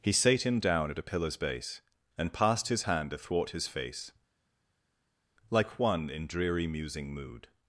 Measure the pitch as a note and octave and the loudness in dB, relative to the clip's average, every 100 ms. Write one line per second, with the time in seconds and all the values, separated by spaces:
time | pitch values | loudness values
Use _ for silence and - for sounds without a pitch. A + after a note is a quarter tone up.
0 | G#2 G2+ B2 B2+ B2+ A#2+ G2 E2 D2+ C#2+ | 2 4 6 6 4 2 4 4 2 -4
1 | - F#2 D#2+ - D2+ B1 - - _ _ | -4 -2 -2 -2 -4 -4 -8 -14 _ _
2 | _ - E2+ - A2 A#2 - A#2 - E2 | _ -6 -6 2 2 2 0 -2 0 -2
3 | D2 D2 - F2 - E2+ - - B1 - | -2 -8 -2 0 0 -4 -6 -6 -8 -10
4 | - _ _ _ _ _ _ _ _ _ | -14 _ _ _ _ _ _ _ _ _
5 | _ _ _ _ _ A2+ G#2 - A#2+ F2 | _ _ _ _ _ 2 2 2 2 2
6 | D2+ D#2 D#2 E2+ F2+ F2 E2+ D#2 D#2 D2+ | -2 -6 -4 0 2 2 0 -2 -6 -8
7 | C#2 C#2+ C2 A#1 - _ | -8 -8 -10 -14 -18 _